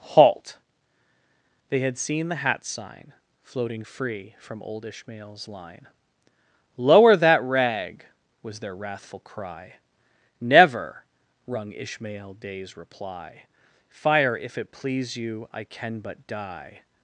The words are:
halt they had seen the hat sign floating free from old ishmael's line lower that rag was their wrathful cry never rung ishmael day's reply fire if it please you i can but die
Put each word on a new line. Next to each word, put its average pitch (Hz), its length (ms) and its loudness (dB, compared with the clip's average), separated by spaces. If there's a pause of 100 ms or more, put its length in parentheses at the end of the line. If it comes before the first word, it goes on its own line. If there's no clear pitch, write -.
halt - 560 4 (1120)
they 139 100 0
had 131 180 -2
seen 156 320 -4
the 170 60 -4
hat 135 300 -2
sign - 480 -14 (300)
floating 113 400 -6
free 110 560 -10
from - 240 -14
old 107 220 -12
ishmael's 107 640 -16
line 92 400 -16 (880)
lower 190 400 8
that 160 260 4
rag 120 640 -2 (360)
was 107 180 -12
their 101 140 -10
wrathful 98 460 -12
cry 92 540 -14 (680)
never 120 640 6 (420)
rung 107 260 -8
ishmael 104 640 -12
day's 98 420 -12
reply 87 680 -14 (440)
fire 143 500 2
if 107 180 -10
it 113 160 -8
please 131 440 -6
you 113 360 -8
i 110 120 -10
can 113 360 -10
but 101 260 -14
die 95 560 -12 (220)